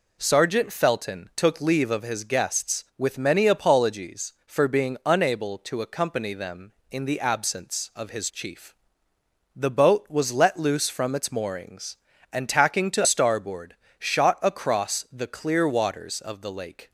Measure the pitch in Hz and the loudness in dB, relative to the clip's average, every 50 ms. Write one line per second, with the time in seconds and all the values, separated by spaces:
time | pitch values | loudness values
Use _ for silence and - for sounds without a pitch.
0 | _ _ _ _ - - 147 139 165 170 180 233 233 214 - - - 131 117 - | _ _ _ _ -2 2 4 4 4 4 2 -2 -2 -2 -2 2 2 2 2 2
1 | - - 98 87 87 - _ - - 165 156 - 143 160 170 160 135 113 117 107 | -4 -10 -12 -12 -14 -12 _ 2 2 2 2 2 0 2 2 2 2 0 -2 -4
2 | 104 117 117 104 107 107 127 131 107 90 - - - - - - - _ _ - | -2 -6 -8 -8 -4 -2 0 0 0 0 -2 -6 -4 -4 -6 -8 -8 _ _ -2
3 | 127 135 - 135 131 139 156 190 220 214 196 202 - 175 143 131 120 110 101 104 | -2 -2 -2 0 2 2 4 4 4 4 2 4 4 6 6 6 6 2 0 -4
4 | 92 82 - - - - _ _ _ _ - - 147 135 131 139 135 127 127 - | -12 -12 -10 -12 -12 -12 _ _ _ _ 0 0 0 2 2 0 0 -2 -6 -4
5 | _ 147 165 190 180 135 120 110 110 101 98 98 _ - 139 117 110 _ - - | _ 2 2 2 2 0 0 -2 -4 -8 -8 -10 _ -8 -6 -6 -6 _ -4 -4
6 | 170 170 - 127 110 104 101 95 98 92 87 87 92 104 _ _ _ _ - 131 | -4 -2 -2 -6 -6 -4 -6 -8 -8 -8 -10 -12 -16 -20 _ _ _ _ -8 -6
7 | 135 135 147 143 - 123 117 117 113 - - 95 87 _ - - - - _ 113 | -4 -4 -4 -2 0 -2 -2 -2 -4 -6 -6 -8 -10 _ -10 -10 -10 -10 _ -12
8 | 113 104 110 110 95 - _ - - 98 85 - - - _ _ _ _ _ _ | -12 -10 -8 -8 -8 -8 _ -8 -10 -10 -12 -14 -20 -20 _ _ _ _ _ _
9 | _ _ _ _ _ _ _ _ _ _ _ 135 135 139 123 139 139 165 208 202 | _ _ _ _ _ _ _ _ _ _ _ -4 -4 -2 4 6 6 6 6 4
10 | - _ 151 147 139 120 120 127 160 190 - 170 156 147 143 147 - - - - | 0 _ -2 -2 -2 0 4 4 4 4 4 2 0 0 0 0 -2 -4 -2 -4
11 | 127 127 131 143 - - 127 117 107 98 92 90 90 90 95 95 - - - _ | -4 -2 -2 -4 -6 -4 -4 -4 -4 -4 -6 -8 -12 -14 -16 -14 -14 -14 -14 _
12 | _ _ _ _ _ _ - 127 127 - - 151 143 151 - 196 185 190 185 214 | _ _ _ _ _ _ -6 -6 -6 0 4 4 4 4 4 0 -2 0 0 2
13 | 190 - - - 135 117 113 107 95 101 95 87 85 85 - _ _ _ _ _ | 2 2 4 4 4 2 2 0 -4 -8 -10 -10 -12 -18 -20 _ _ _ _ _
14 | - - - 151 143 165 - - - 196 196 - - 143 117 104 101 - - - | -6 -4 0 4 4 4 4 4 0 -2 -2 -2 -2 0 0 0 0 -4 -6 -8
15 | - _ - 123 123 - - - - 156 156 170 170 151 123 117 110 98 95 90 | -8 _ -10 -10 -10 -10 -8 -8 -4 -2 0 2 2 2 2 2 0 0 -2 -6
16 | 82 87 - - - 107 107 101 101 104 95 95 92 85 76 - - _ | -12 -12 -12 -10 -10 -10 -12 -10 -10 -10 -10 -8 -10 -12 -14 -20 -20 _